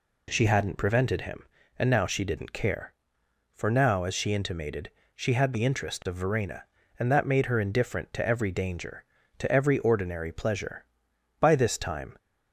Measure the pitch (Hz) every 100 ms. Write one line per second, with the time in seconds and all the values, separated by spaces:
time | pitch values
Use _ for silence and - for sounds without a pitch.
0 | _ _ - - 110 104 98 - 101 120
1 | 131 92 - - - _ _ - 123 120
2 | 92 - 95 80 - - 107 - - _
3 | _ _ _ _ _ - 107 120 135 95
4 | 90 - 104 104 98 85 76 73 - _
5 | _ - - 123 135 123 123 139 78 -
6 | 92 90 92 110 92 60 - _ _ _
7 | 123 143 - 135 127 120 98 113 123 92
8 | - - - 120 104 92 92 85 - -
9 | _ _ _ _ - 135 139 139 113 110
10 | 90 85 82 - 113 98 - - _ _
11 | _ _ _ _ 151 151 123 - - 76
12 | 65 - _ _ _